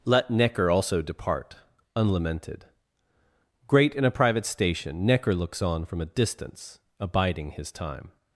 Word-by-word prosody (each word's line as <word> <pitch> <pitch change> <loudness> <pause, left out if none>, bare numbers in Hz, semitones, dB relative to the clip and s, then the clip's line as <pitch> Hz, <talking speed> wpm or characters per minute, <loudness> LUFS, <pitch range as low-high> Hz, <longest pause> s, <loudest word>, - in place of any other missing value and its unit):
Let 125 +1 +3
Necker 115 -6 +3
also 95 -2 +2
depart; - - -5 0.4
unlamented. 90 -7 -2 1.0
Great 140 +1 +6
in 140 - -2
a 130 - +6
private 115 -4 +2
station, 85 0 -2
Necker 125 -4 +3
looks 85 -1 -5
on 85 -4 -2
from 85 -1 -7
a 80 - -6
distance; 110 +4 -4 0.2
abiding 90 -6 -1
his - - -10
time. - - -10
95 Hz, 135 wpm, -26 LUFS, 85-120 Hz, 1.0 s, Great